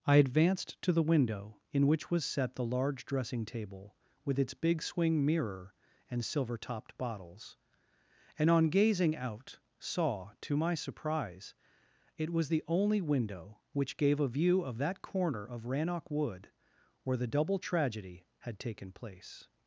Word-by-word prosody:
I 145 - +6
advanced 155 +7 +5
to 180 - +3
the 165 -1 +4
window, 110 -10 +2
in 140 -1 +4
which 155 +2 +2
was 170 -3 +1
set 130 -2 -1
the 125 - -2
large 130 +3 -1
dressing 125 -4 -2
table 105 -3 -9 0.3
with 140 -2 0
its 130 -1 0
big 165 -1 +1
swing 165 -3 +1
mirror 105 - -1 0.3
and 120 -1 -2
silver 125 -5 -1
topped 115 -1 -8
bottles, 105 -5 -8 0.8
and 155 +1 +4
on 165 -1 +6
gazing 190 -3 +4
out 125 -3 -8 0.2
saw, 110 - -2
to 145 - -1
my 165 +3 +2
surprise, 150 - -4 0.6
it 155 +1 -2
was 165 -3 0
the 160 -1 +1
only 205 +5 +3
window 110 - -2
which 140 -2 -1
gave 145 0 +3
a 145 - +3
view 175 +8 +3
of 125 -5 -6
that 170 +8 -2
corner 165 - -2
of 120 0 -10
Rannoch 160 +7 -2
Wood 145 -11 -3 0.6
where 130 -1 0
the 125 0 -2
double 155 +10 +1
tragedy 110 - -2 0.2
had 115 -5 -9
taken 100 -5 -7
place. 95 -3 -14
140 Hz, 160 wpm, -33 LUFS, 115-160 Hz, 0.8 s, I